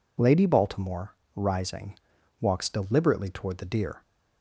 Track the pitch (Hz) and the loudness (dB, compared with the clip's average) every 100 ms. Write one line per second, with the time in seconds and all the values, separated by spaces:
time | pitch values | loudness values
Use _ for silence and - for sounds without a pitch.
0 | _ - 117 156 196 131 101 - 92 90 | _ 2 6 6 6 4 2 -4 -6 -6
1 | 92 _ _ - 98 92 92 95 101 - | -10 _ _ -4 -2 -2 -4 -8 -12 -16
2 | _ _ _ _ 110 92 - 110 95 127 | _ _ _ _ -2 -2 -4 -6 0 2
3 | 165 104 98 - 98 90 90 110 85 - | 2 0 -4 -6 -8 -8 -4 -4 -4 -8
4 | _ _ _ _ | _ _ _ _